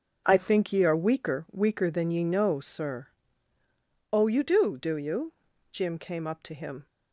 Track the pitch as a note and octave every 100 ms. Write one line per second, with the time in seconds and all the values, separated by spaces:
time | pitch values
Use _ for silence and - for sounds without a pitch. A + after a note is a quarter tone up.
0 | _ _ - F#3+ - G#3+ - G3 F3 D#3+
1 | F#3+ C4 - C3+ E3 F#3+ G#3+ G#3+ F3 E3
2 | E3+ E3+ E3+ F#3 G#3+ C#3+ - - D3+ B2
3 | B2+ _ _ _ _ _ _ _ _ _
4 | _ G#3+ A3 A#3+ C#4+ F#4+ B3 C3 D#3+ D#3
5 | D3 F#3+ D#4+ _ _ _ _ - F3+ E3
6 | - E3+ D#3+ D#3+ - D3 D3 C3+ - _
7 | _